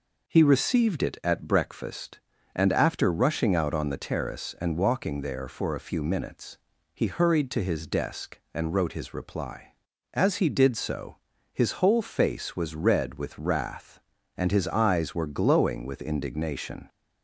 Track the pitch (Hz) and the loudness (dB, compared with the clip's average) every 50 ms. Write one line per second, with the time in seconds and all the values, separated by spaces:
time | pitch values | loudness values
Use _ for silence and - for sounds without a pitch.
0 | _ _ _ _ _ _ - 165 160 143 143 123 - - - 240 233 226 180 - | _ _ _ _ _ _ 6 6 8 8 6 6 4 2 2 2 2 2 2 0
1 | 80 69 - - - 87 85 - 80 78 98 87 76 _ - - 62 53 - - | -2 -2 -2 -2 0 0 0 0 0 2 2 2 2 _ -6 -8 -8 -8 -8 -10
2 | - - - - _ _ _ _ _ _ _ - 95 98 78 - 135 165 - - | -14 -16 -18 -20 _ _ _ _ _ _ _ 2 2 4 4 4 2 2 2 2
3 | 131 95 85 82 120 151 156 - 135 107 90 82 78 73 73 78 76 73 69 - | 2 2 4 2 2 0 2 0 0 2 2 2 2 2 0 0 -2 -2 -2 -4
4 | - - 127 87 65 58 57 - - - - - 87 85 80 80 92 110 127 123 | -4 -4 -4 -2 -2 -4 -6 -8 -10 -12 -8 -4 -2 -2 0 0 0 0 0 -2
5 | - - 71 71 69 71 65 65 67 65 - - 98 85 76 69 - - - 82 | -4 -6 -4 -4 -4 -4 -6 -6 -8 -10 -6 -4 -4 -4 -4 -4 -6 -4 -4 -2
6 | 73 78 95 92 - 52 - - - - - _ _ _ _ _ _ _ _ - | 0 0 -2 -2 -4 -6 -10 -16 -18 -18 -20 _ _ _ _ _ _ _ _ -4
7 | 120 98 - - 175 170 165 156 139 127 - 120 90 92 82 78 80 80 - 90 | -4 -4 0 0 0 2 2 0 0 -2 -4 -4 -2 -2 -2 -4 -4 -2 -2 -2
8 | 65 52 - - - - - _ _ _ _ 78 80 80 85 98 90 82 - 80 | -2 -2 -8 -12 -14 -16 -18 _ _ _ _ -4 -2 0 0 0 0 0 -4 -6
9 | 69 - - 65 - - - 80 73 64 53 53 - - _ _ _ _ _ _ | -8 -6 -8 -10 -10 -8 -8 -8 -8 -8 -8 -12 -16 -20 _ _ _ _ _ _
10 | _ _ - 123 170 202 - - 196 147 104 135 131 135 117 - - - 69 50 | _ _ -2 0 0 0 2 0 0 0 4 4 4 4 4 0 -6 -6 -6 -6
11 | 50 50 - _ _ _ _ _ _ _ _ - 120 - - - 185 190 226 240 | -6 -12 -14 _ _ _ _ _ _ _ _ 0 0 0 2 2 4 4 4 2
12 | 202 - - - 113 76 60 - - - - 92 85 78 78 78 82 113 104 78 | 0 -2 0 0 2 2 0 -4 -10 -8 -4 -4 -4 -4 -4 0 2 4 4 4
13 | 67 62 69 69 71 71 - - 78 85 82 76 62 52 53 - - - - - | 2 -2 -6 -8 -8 -8 -8 -6 -2 0 0 0 -2 -4 -8 -12 -18 -20 -20 -20
14 | _ _ _ _ _ _ _ - 87 90 104 101 87 - - 107 113 104 92 85 | _ _ _ _ _ _ _ -2 0 2 2 2 0 0 0 2 2 2 2 2
15 | 82 76 - 85 80 76 71 90 92 123 151 165 117 76 58 57 60 65 69 - | 0 -2 -2 -4 -4 -4 -2 0 2 2 4 4 2 0 -2 -4 -6 -8 -8 -6
16 | - 69 76 73 67 67 62 78 80 80 73 - - - - 50 - - _ _ | -4 -2 -2 -2 -2 -2 -4 -4 -4 -4 -4 -6 -8 -10 -10 -12 -14 -18 _ _
17 | _ _ _ _ | _ _ _ _